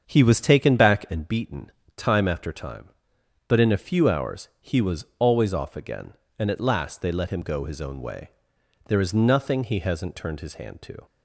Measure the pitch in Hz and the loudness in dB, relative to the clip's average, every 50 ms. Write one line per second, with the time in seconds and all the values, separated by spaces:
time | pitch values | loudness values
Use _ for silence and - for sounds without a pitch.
0 | _ _ - 151 131 113 113 - - - 143 139 - 147 131 113 117 104 104 - | _ _ 4 6 6 6 4 2 4 4 4 6 6 2 6 6 6 6 6 2
1 | - - 87 80 78 - 113 113 117 - 73 69 - - _ _ _ _ _ - | -2 -8 -8 -8 -6 -4 -4 -6 -6 -8 -12 -14 -14 -16 _ _ _ _ _ -6
2 | - 123 110 104 98 92 85 - - 85 78 - - 69 57 50 - - _ _ | -2 0 2 2 2 0 -2 -2 -6 -10 -10 -10 -12 -12 -12 -14 -18 -20 _ _
3 | _ _ _ _ _ _ _ _ _ _ 123 113 117 113 104 95 - - 180 180 | _ _ _ _ _ _ _ _ _ _ 2 4 4 4 2 0 -2 -4 0 2
4 | 160 120 85 73 64 53 50 - - _ _ _ _ - - 127 107 92 85 80 | 2 2 2 0 -4 -6 -8 -12 -16 _ _ _ _ -2 0 0 2 0 -2 -4
5 | - _ _ _ 120 123 120 117 113 101 92 80 69 - - 76 - - 57 50 | -8 _ _ _ 2 2 4 2 0 0 0 -4 -6 -6 -10 -14 -10 -10 -12 -10
6 | 50 - - _ _ _ _ - 107 104 98 - 107 131 117 87 73 - - - | -12 -16 -20 _ _ _ _ -4 -4 -4 -2 -2 -2 -2 -2 -2 -4 -8 -10 -6
7 | - 90 85 87 87 - 98 90 82 - 78 71 69 76 76 71 78 67 67 67 | -6 -4 -2 -2 -4 -4 -6 -6 -6 -6 -6 -6 -6 -8 -8 -10 -10 -10 -10 -10
8 | 62 58 50 50 - - _ _ _ _ _ _ _ _ _ _ _ - 107 101 | -10 -12 -12 -12 -16 -20 _ _ _ _ _ _ _ _ _ _ _ -2 0 0
9 | 98 90 98 110 113 120 131 139 - - 139 131 123 - 110 95 - 95 87 82 | 0 2 2 2 4 4 4 2 2 -2 -4 -4 -2 -4 -4 -2 -2 -2 -4 -4
10 | 95 87 - - - 85 78 73 - 76 - - 60 52 50 - - - - - | -6 -10 -10 -8 -8 -8 -8 -8 -10 -12 -12 -12 -14 -14 -16 -18 -18 -16 -16 -18
11 | - _ _ _ | -18 _ _ _